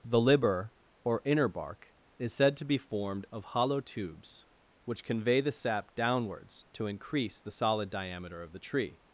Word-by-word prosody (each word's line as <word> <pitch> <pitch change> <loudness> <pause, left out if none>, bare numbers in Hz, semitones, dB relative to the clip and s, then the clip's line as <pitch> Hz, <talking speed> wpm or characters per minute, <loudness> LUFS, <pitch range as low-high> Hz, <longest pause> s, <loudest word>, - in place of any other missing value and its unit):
The 115 0 +4
liber, 115 -5 +5 0.3
or 115 -1 +1
inner 145 -1 +5
bark, - - -10 0.2
is 120 -3 -4
said 140 +3 +5
to 155 - -7
be 145 -1 +3
formed 100 -5 -5
of 110 -4 -9
hollow 125 +6 +2
tubes, 100 - -9 0.4
which - - -5
convey 120 +3 +3
the 145 +1 0
sap 105 - -3
downwards 120 -2 -1
to 110 - -4
increase 105 +3 -3
the 105 - -11
solid 110 -4 +1
diameter 90 -3 -7
of 85 - -14
the 95 - -13
tree. - - -3
115 Hz, 170 wpm, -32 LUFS, 100-125 Hz, 0.4 s, liber